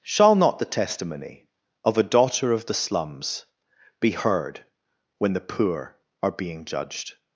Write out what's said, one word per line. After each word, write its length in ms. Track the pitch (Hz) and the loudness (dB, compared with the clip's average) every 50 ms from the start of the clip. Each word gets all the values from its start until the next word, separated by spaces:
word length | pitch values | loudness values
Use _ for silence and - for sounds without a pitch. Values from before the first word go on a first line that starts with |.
Shall 340 | _ - - - 214 214 214 | _ -4 4 6 6 6 8
not 240 | 196 180 143 - - | 6 4 2 2 0
the 60 | - | -6
testimony 800 | - - - 101 - - - 95 85 78 71 69 67 - - _ _ _ _ _ _ _ _ - | -4 -2 -2 -2 -2 -4 -8 -8 -8 -8 -8 -10 -12 -16 -18 _ _ _ _ _ _ _ _ 0
of 140 | 120 110 | 2 2
a 60 | 110 104 | 2 2
daughter 480 | 95 - 120 127 127 - - - 123 | 4 6 4 4 4 2 -2 0 0
of 140 | 117 110 - | 0 -2 -2
the 80 | - 107 | -6 -6
slums 720 | - - - 101 90 80 76 71 67 - - - - - _ _ _ _ _ _ _ _ _ _ _ | -6 -4 -2 -2 -4 -4 -4 -10 -12 -10 -10 -10 -10 -14 _ _ _ _ _ _ _ _ _ _ _
be 120 | - 113 | 0 0
heard 540 | 98 - - 113 98 85 71 69 71 - - _ _ _ _ _ _ _ _ _ _ _ | 0 2 0 2 2 2 -2 -4 -10 -14 -20 _ _ _ _ _ _ _ _ _ _ _
when 140 | 107 101 92 | 0 0 0
the 80 | 90 | -2
poor 560 | - - - - 110 95 85 73 65 64 _ _ _ _ _ _ - | -4 -6 -2 0 0 0 0 -4 -8 -12 _ _ _ _ _ _ -2
are 80 | 101 | -2
being 340 | 92 - 98 85 82 80 78 | -2 -2 -8 -8 -8 -10 -10
judged? 480 | - - 71 71 69 - - - - - _ _ _ _ | -8 -6 -6 -6 -6 -10 -12 -12 -12 -16 _ _ _ _